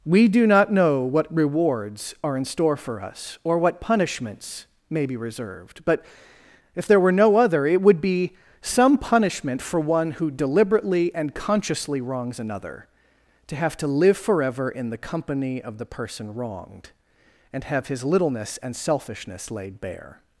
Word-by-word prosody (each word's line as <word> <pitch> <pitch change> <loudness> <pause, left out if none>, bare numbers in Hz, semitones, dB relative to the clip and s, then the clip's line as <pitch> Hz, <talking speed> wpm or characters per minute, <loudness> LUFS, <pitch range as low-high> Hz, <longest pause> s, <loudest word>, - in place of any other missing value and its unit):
We 195 +9 +7
do 230 +1 +5
not 200 0 +6
know 165 -9 +3
what 155 +6 -1
rewards 145 -10 -1
are 145 -3 -2
in 130 - -3
store 155 +2 0
for 115 -7 -10
us 95 - -11
or 170 +1 +1
what 175 0 +1
punishments 165 - -3 0.2
may 155 -2 -2
be 130 -2 -6
reserved, 115 -6 -11
but - - +1 0.7
if 175 - -6
there 205 -2 +8
were 185 0 +5
no 210 +3 +6
other 165 -12 +4
it 180 +4 +3
would 200 -5 +6
be 180 -2 -1 0.3
some 260 +3 +5
punishment 185 - 0
for 175 - -2
one 165 +1 0
who 160 -1 -3
deliberately 175 +5 +2
and 155 -4 -5
consciously 160 -9 -2
wrongs 125 -1 -7
another 105 -5 -10 0.6
to - - -10
have 165 -1 -3
to 155 - -4
live 175 +8 +4
forever 135 - -1
in 125 -3 -8
the 115 - -8
company 135 -2 -6
of 120 -3 -13
the 120 - -10
person 110 -2 -11
wronged 120 -1 -11 0.6
and 135 0 -8
have 135 -4 -3
his 135 -3 -6
littleness 145 - -1
and 125 -2 -8
selfishness - - -5
laid 95 -3 -11
bare. - - -13
150 Hz, 165 wpm, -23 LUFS, 125-180 Hz, 0.7 s, there